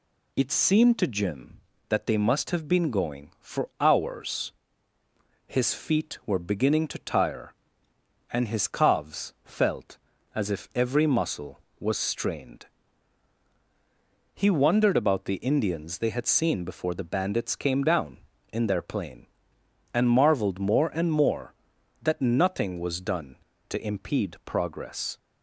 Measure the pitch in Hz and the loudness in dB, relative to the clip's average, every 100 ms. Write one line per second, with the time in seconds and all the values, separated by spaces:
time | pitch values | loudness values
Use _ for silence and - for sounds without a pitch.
0 | _ _ _ - 131 - - 202 240 233 | _ _ _ -2 -2 0 2 6 6 4
1 | 156 101 95 69 58 - _ _ _ 107 | 0 0 -4 -4 -14 -20 _ _ _ -2
2 | - 107 104 143 - 170 151 175 165 107 | 2 2 4 2 0 -4 0 0 2 0
3 | 82 71 73 _ - - - _ 151 120 | -2 -6 -16 _ -8 -6 -6 _ 4 4
4 | 78 50 - - - _ _ _ _ _ | 0 -8 -10 -10 -10 _ _ _ _ _
5 | _ _ _ _ _ 131 120 - - 156 | _ _ _ _ _ -2 -2 -4 0 -2
6 | - - - 95 87 101 135 156 160 - | 0 -12 -2 -2 0 0 2 2 0 -6
7 | - 107 85 65 - _ _ _ _ _ | -2 0 2 -2 -14 _ _ _ _ _
8 | _ _ _ 123 113 107 - - 151 90 | _ _ _ -2 0 -2 -4 2 4 4
9 | 76 - - _ - - 120 71 - - | -2 -14 -14 _ -20 0 0 0 -12 -20
10 | _ _ _ - 101 101 - 123 123 139 | _ _ _ -6 -2 -4 -4 -2 0 2
11 | 156 120 87 - 73 67 _ _ 104 107 | 2 2 0 -6 -10 -14 _ _ -4 -2
12 | - - 101 80 64 58 - _ _ _ | -4 -4 -4 -4 -12 -20 -20 _ _ _
13 | _ _ _ _ _ _ _ _ _ _ | _ _ _ _ _ _ _ _ _ _
14 | _ _ _ - 202 165 143 208 208 143 | _ _ _ 0 2 4 4 4 4 4
15 | 104 98 - 98 127 147 104 80 80 - | 2 0 0 -2 0 2 2 -2 -6 -4
16 | 113 110 - - 165 107 87 - 90 87 | -2 -2 -2 0 0 0 -4 -4 -4 -4
17 | 85 98 95 110 - - 139 131 139 165 | -4 -2 0 -2 -4 -4 -2 0 2 0
18 | 78 - - _ _ 113 113 92 - 107 | -2 -12 -20 _ _ -2 0 0 -2 -6
19 | 80 60 - _ _ _ _ _ _ 120 | -6 -12 -20 _ _ _ _ _ _ 0
20 | 123 120 147 139 104 92 98 117 160 - | 4 6 4 4 0 0 0 2 2 -2
21 | 170 151 139 73 64 _ _ _ _ _ | 0 2 2 0 -8 _ _ _ _ _
22 | - - 123 123 185 - 101 87 87 87 | -2 0 2 4 2 0 -4 -2 -4 -4
23 | 92 90 69 65 _ _ _ - 107 104 | -4 -4 -6 -18 _ _ _ -6 -4 -6
24 | - 143 95 - - 101 87 78 67 - | -2 -2 -2 -6 -4 -2 -2 -6 -10 -8
25 | - - _ _ | -10 -10 _ _